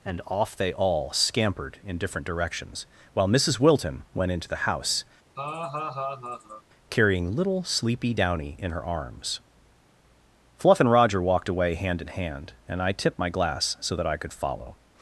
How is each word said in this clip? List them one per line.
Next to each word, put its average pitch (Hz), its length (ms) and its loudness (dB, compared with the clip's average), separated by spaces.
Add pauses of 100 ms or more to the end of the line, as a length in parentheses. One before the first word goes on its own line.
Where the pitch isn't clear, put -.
And 90 220 -6
off 101 300 -2
they 92 180 -2
all 82 400 0
scampered 90 720 0
in 90 160 -6
different 85 280 -4
directions, 85 600 -6 (260)
while 98 140 2
Missus 123 320 2
Wilton 120 440 4 (100)
went 92 180 0
into 87 160 -4
the - 200 -4
house, - 360 -2 (1900)
carrying 95 460 4
little 185 280 0
sleepy 120 520 -2
Downy 87 460 0
in 87 140 -4
her 82 120 -6
arms. 69 560 -6 (1160)
Fluff 185 220 6
and 123 120 6
Roger 113 300 6
walked 90 260 2
away 87 280 2
hand 87 260 -2
in - 60 -10
hand, 78 460 -8 (140)
and 90 140 -4
I 92 100 0
tipped - 260 -2
my 90 120 0
glass 87 500 -2
so - 160 -4
that 82 120 -2
I 76 80 0
could - 180 -10
follow. - 420 -6 (260)